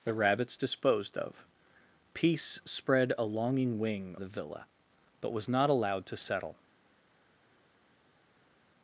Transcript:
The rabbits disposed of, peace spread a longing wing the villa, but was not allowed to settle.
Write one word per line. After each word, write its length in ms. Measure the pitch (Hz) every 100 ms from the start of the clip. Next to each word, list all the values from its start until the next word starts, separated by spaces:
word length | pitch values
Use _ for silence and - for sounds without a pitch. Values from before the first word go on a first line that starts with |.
The 100 | -
rabbits 440 | 110 101 101 120 -
disposed 580 | 135 - 135 110 98
of, 180 | - - - - _ _ _ _ _ _
peace 440 | - 165 160 - -
spread 480 | - - - 131 127 135
a 40 |
longing 540 | 110 110 120 135 127 107
wing 380 | 110 104 95 87
the 80 | 95
villa, 400 | 101 76 73 - _ _ _ _ _
but 100 | 110
was 160 | 110 113
not 220 | 127 143
allowed 360 | 135 101 98 92
to 100 | 101
settle. 400 | - 95 80 - _ _ _ _ _ _ _ _ _ _ _ _ _ _ _ _ _ _ _ _ _ _